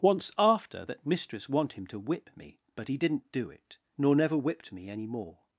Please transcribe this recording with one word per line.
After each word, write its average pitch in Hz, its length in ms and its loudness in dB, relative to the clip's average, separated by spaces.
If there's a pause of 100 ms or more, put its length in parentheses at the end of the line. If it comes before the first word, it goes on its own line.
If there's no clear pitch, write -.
Once 196 360 2
after 208 460 2
that - 220 -10
mistress 139 440 -4
want 143 240 0
him 95 120 -10
to 104 140 -10
whip 131 360 -6
me, - 220 -20 (160)
but - 140 -10
he 139 80 -2
didn't 156 380 -2
do 120 160 -4
it, - 280 -20 (200)
nor 143 180 6
never 156 220 4
whipped 143 340 -4
me 95 180 -12
any 107 160 -8
more. 104 340 -8 (180)